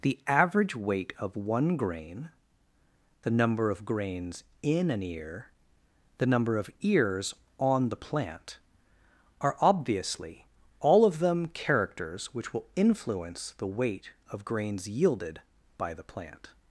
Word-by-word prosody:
The 135 -1 0
average 175 +5 +4
weight 100 -4 -3
of 100 -2 -6
one 115 - +1
grain, 90 - -6 0.9
the - - -1
number 115 -1 +3
of 105 +1 -5
grains 95 -5 -5 0.2
in 165 +4 +2
an 110 -10 -2
ear, 80 -3 -10 0.7
the 130 - +1
number 120 -3 +3
of 105 - -4
ears 100 - +2 0.2
on 130 -2 +3
the 105 - -5
plant, - - -6 0.8
are 140 -1 +1
obviously 160 - +1 0.3
all 210 +3 +8
of 180 -8 +2
them 170 -1 +2
characters 165 - -2
which - - -7
will 440 - -5
influence 115 - 0
the - - -5
weight 105 0 -3 0.2
of 100 -1 -10
grains 105 -4 -4
yielded 110 - 0 0.4
by - - -4
the - - -15
plant. - - -14
115 Hz, 135 wpm, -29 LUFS, 100-155 Hz, 0.9 s, all